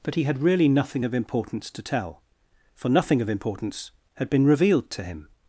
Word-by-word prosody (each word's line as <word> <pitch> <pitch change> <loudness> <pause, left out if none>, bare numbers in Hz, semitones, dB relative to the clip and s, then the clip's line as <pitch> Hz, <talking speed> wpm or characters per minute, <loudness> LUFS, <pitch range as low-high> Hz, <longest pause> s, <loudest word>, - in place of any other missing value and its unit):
But - - -5
he 165 - +1
had 140 -2 -2
really 170 -1 +4
nothing 135 -2 +1
of 125 0 -3
importance 120 -3 -4
to - - -13
tell, - - -5 0.5
for 125 - -5
nothing 155 -3 +4
of 110 - -4
importance 100 -1 -6 0.2
had - - -5
been 140 -1 +4
revealed 150 - +4
to 100 - -7
him. 80 -4 -13
135 Hz, 195 wpm, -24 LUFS, 115-150 Hz, 0.5 s, really